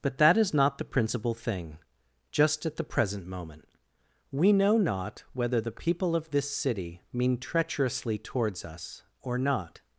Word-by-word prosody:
"But 140 Hz, -2 st, -2 dB
that 155 Hz, +6 st, +8 dB
is 215 Hz, -6 st, +3 dB
not 140 Hz, -1 st, +4 dB
the -, -, -5 dB
principal 120 Hz, -1 st, 0 dB
thing, 95 Hz, -9 st, -5 dB, 0.5 s
just 155 Hz, +2 st, +3 dB
at 155 Hz, -1 st, -3 dB
the 165 Hz, -, -1 dB
present 100 Hz, -, -1 dB
moment. 85 Hz, -5 st, -9 dB, 0.7 s
We 175 Hz, +10 st, +5 dB
know 200 Hz, +2 st, +5 dB
not 95 Hz, -, -1 dB
whether 120 Hz, -1 st, +1 dB
the 115 Hz, +1 st, -4 dB
people 170 Hz, -, -1 dB
of 165 Hz, -1 st, -2 dB
this 145 Hz, -1 st, 0 dB
city 90 Hz, -9 st, -2 dB
mean 125 Hz, 0 st, +1 dB
treacherously 130 Hz, -6 st, -1 dB
towards 110 Hz, -4 st, -3 dB
us, 85 Hz, +1 st, -10 dB, 0.2 s
or 125 Hz, -1 st, -3 dB
not. 130 Hz, -, -1 dB
125 Hz, 160 wpm, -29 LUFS, 105-155 Hz, 0.7 s, that